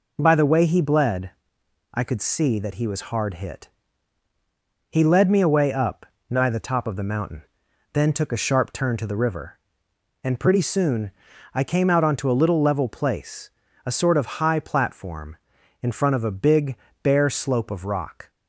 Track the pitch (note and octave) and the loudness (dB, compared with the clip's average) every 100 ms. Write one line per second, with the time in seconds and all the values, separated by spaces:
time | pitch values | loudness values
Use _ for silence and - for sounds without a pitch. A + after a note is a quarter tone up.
0 | _ - D3+ D#3+ D3 D#3+ E3+ F3 D3 D3+ | _ 2 4 4 4 4 4 2 2 2
1 | C3 F#2 F#2+ _ _ _ _ _ _ - | 2 -2 -6 _ _ _ _ _ _ -6
2 | B2+ A#2 - - D3+ G#2+ G2+ F2+ A#2 G2 | -4 -4 -4 -2 0 0 -4 -6 -6 -6
3 | - A#2 G#2 E2+ F#2 - - _ _ _ | -6 -4 -4 -6 -10 -10 -18 _ _ _
4 | _ _ _ _ _ _ _ _ _ D#3+ | _ _ _ _ _ _ _ _ _ 2
5 | D#3 F3+ F#3+ G3+ F3 D3 C#3+ B2+ A2+ - | 4 4 4 4 4 2 2 0 -2 -4
6 | - _ _ B2+ B2+ A2+ - B2+ A#2 G2 | -20 _ _ 0 0 0 -2 -4 -4 -6
7 | G2+ G#2+ G2+ D#2 _ _ _ _ _ D3 | -4 -4 -6 -10 _ _ _ _ _ 0
8 | D3+ D3+ D3+ A2+ - C3 - - C3 A2+ | 0 0 -2 -4 0 0 0 -4 -4 -2
9 | G#2+ G#2 A#2+ F2 C#2+ _ _ _ _ _ | -4 -2 -2 -2 -12 _ _ _ _ _
10 | _ _ C3 B2 F#3 F#3+ - G3 E3+ A#2 | _ _ -6 0 2 2 0 0 0 0
11 | G#2 _ _ - - C3 C#3 F3+ F#3 E3+ | -4 _ _ -20 -8 -6 -2 0 2 2
12 | D#3 C#3+ C#3 B2 D#3+ E3 D3 C#3+ B2+ - | 2 0 0 2 4 4 2 0 -2 -2
13 | C#3+ F#2 - - - _ _ _ - - | -2 -2 -8 -18 -20 _ _ _ -8 -2
14 | F3 D#3+ A#2+ - D#3+ D#3+ - C#3+ B2 - | 2 2 0 -2 0 0 -2 -2 -2 -4
15 | F2+ D#2+ D2+ D#2 _ _ _ _ B2 - | -12 -10 -12 -16 _ _ _ _ -6 0
16 | C#3+ C3 A2 G2 D3 D#3 C#3+ B2+ _ _ | 0 0 -2 0 2 2 0 -10 _ _
17 | C#3+ C#3 C#3+ - - B2 G#2+ F#2+ F#2+ F#2+ | 0 2 0 -2 -2 -2 -2 -8 -4 -6
18 | D#2 - - _ | -6 -14 -20 _